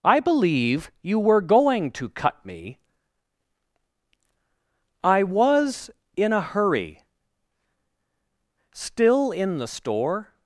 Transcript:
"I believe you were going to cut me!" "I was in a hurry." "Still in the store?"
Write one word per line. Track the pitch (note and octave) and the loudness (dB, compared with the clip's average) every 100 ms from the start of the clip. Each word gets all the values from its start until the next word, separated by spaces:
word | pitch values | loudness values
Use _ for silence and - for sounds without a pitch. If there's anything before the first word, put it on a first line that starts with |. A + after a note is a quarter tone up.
"I | F#3+ C#4 | 4 2
believe | F4 D#4 F#3 C#3+ A#2 C#3 - _ | 2 2 2 2 0 -2 -6 _
you | E3+ G#3+ | -4 0
were | G#3+ G#3+ | 2 2
going | E3 A3 C#4+ B3 D3 | 4 4 4 0 -4
to | - B2 | -6 -10
cut | - - - | -2 -4 -4
me!" | F#2+ F2 F2+ - _ _ _ _ _ _ _ _ _ _ _ _ _ _ _ _ _ _ _ _ _ _ | -16 -14 -14 -16 _ _ _ _ _ _ _ _ _ _ _ _ _ _ _ _ _ _ _ _ _ _
"I | F3+ F#3+ | 0 2
was | G3 G3 B3+ C#4+ C#4+ B3 - _ _ | 2 2 2 2 0 -6 -16 _ _
in | - G#3+ | -2 0
a | G#3+ | 0
hurry." | E3+ G3+ G3+ C3 E2 D2+ _ _ _ _ _ _ _ _ _ _ _ _ _ _ _ _ _ | -2 -2 0 0 -4 -14 _ _ _ _ _ _ _ _ _ _ _ _ _ _ _ _ _
"Still | - - - A3+ C4+ C#4 | -16 -12 0 2 2 0
in | F3+ F#3+ E3 | -2 -4 -4
the | A#2 | -6
store?" | - B2+ G#2+ C3+ G3+ G#3 _ | -8 -4 -2 -2 -4 -10 _